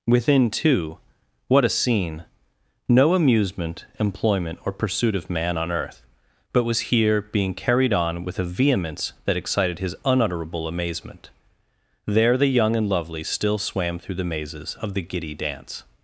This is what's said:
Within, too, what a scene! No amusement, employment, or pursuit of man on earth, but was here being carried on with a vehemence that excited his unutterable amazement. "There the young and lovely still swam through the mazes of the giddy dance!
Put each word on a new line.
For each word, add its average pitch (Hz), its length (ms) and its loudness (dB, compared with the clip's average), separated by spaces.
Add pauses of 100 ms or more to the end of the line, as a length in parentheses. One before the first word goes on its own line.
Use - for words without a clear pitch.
Within, 123 420 6
too, 90 480 0 (500)
what 131 180 6
a 113 40 2
scene! 87 560 -2 (640)
No 131 240 6
amusement, 107 720 0 (140)
employment, 98 680 0
or 101 60 0
pursuit 104 440 -2
of 90 140 -4
man 85 280 -2
on 82 140 -4
earth, 78 320 -6 (500)
but 123 100 2
was 117 280 -4
here 107 300 4
being 98 320 -2
carried 123 400 0
on 87 320 -2
with 90 140 -6
a 92 40 -2
vehemence 92 720 -2 (120)
that 90 120 0
excited 90 400 -2
his 87 260 -6
unutterable 85 640 0
amazement. 85 600 -6 (800)
"There 113 280 4
the 135 120 2
young 113 280 2
and 110 140 0
lovely 82 340 -2
still 104 360 -2
swam 87 400 -4
through 92 160 -8
the 90 100 -4
mazes 78 560 -6
of 101 120 -6
the 95 80 -2
giddy 80 320 -6
dance! 73 500 -8 (200)